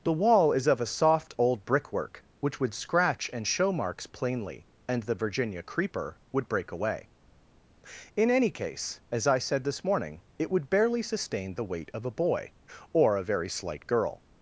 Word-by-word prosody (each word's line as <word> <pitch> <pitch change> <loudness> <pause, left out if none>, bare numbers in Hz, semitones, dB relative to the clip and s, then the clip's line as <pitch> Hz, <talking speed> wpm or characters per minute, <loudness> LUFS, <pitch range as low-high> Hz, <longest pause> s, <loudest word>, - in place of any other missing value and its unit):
The 165 - +2
wall 195 -2 +6
is 135 - +1
of 135 - +4
a 120 - -1
soft 160 +3 +3
old 120 -3 +2
brickwork - - -2
which 145 0 -2
would 125 -6 -1
scratch 175 +8 +2
and 115 -3 -6
show 185 - +3
marks 175 -6 -3
plainly, 125 -7 -5 0.2
and 125 -2 -1
the 115 - -1
Virginia 110 -4 -3
creeper 170 - -4
would - - -1
break - - -2
away. - - -3 1.1
In 220 +3 +4
any 245 -4 +5
case, - - -6
as 120 -2 0
I 130 - +5
said 135 +1 -1
this 140 +4 -3
morning, 185 - -1 0.2
it 160 +4 -3
would 150 -8 0
barely 230 +4 +4
sustain 100 - -4
the 120 - -3
weight 85 -6 -7
of - - -7
a - - -3
boy, - - -1 0.4
or 100 - +6
a 95 - -2
very - - -1
slight - - -6
girl. - - 0
135 Hz, 185 wpm, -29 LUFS, 115-185 Hz, 1.1 s, wall